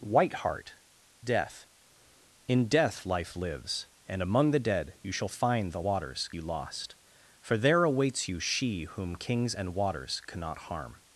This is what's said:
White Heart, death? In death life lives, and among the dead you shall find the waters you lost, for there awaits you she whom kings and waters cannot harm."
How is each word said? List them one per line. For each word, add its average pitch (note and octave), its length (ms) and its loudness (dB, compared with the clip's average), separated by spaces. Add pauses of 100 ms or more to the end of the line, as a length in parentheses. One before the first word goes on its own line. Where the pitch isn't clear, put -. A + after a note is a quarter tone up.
White A#2+ 320 4
Heart, - 400 -4 (460)
death? A#2 460 0 (840)
In B2 200 4
death C#3 360 2
life F2+ 320 -2
lives, E2 520 -6 (200)
and F#2+ 140 -4
among B2 300 4
the C#3+ 80 2
dead G2+ 420 0
you F2 100 -6
shall G2+ 160 -4
find A2+ 440 0
the E2+ 100 -4
waters E2+ 520 -2
you E2 80 -6
lost, D#2+ 540 -6 (440)
for A2+ 200 0
there D#3+ 260 6
awaits C3+ 420 2
you F2 140 -4
she G2+ 440 -2
whom F2 300 -6
kings A#2+ 380 0
and G2 240 -4
waters F2 540 -2
cannot D#2+ 420 -6
harm." D2 320 -8 (140)